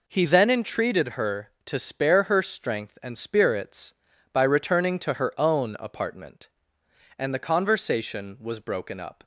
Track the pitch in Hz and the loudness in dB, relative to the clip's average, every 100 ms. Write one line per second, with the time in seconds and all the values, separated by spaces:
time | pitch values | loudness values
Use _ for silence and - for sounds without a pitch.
0 | _ 196 165 175 214 247 220 - 233 190 | _ 0 4 6 6 2 0 -2 0 2
1 | 131 120 107 101 107 _ - 135 - - | 0 -2 -4 -4 -10 _ -6 -2 -4 0
2 | 147 190 196 196 185 - 131 107 104 - | 4 4 4 0 0 -6 -4 -4 -6 -12
3 | 127 117 - 208 175 107 - - - _ | -8 -4 0 4 4 2 -4 -8 -10 _
4 | _ _ _ 131 135 147 - 175 180 180 | _ _ _ 0 4 2 2 0 0 -2
5 | - 131 131 - 156 156 117 104 107 - | -4 -2 -2 0 2 2 -2 -8 -12 -6
6 | 95 92 78 - - _ _ _ _ _ | -6 -6 -18 -18 -20 _ _ _ _ _
7 | _ - 135 131 - 165 196 220 - 120 | _ -8 -4 -4 0 0 2 0 0 -2
8 | - 104 101 101 110 113 - 95 - 92 | -2 -8 -10 -12 -8 -8 -6 -6 -6 -10
9 | 90 - | -12 -14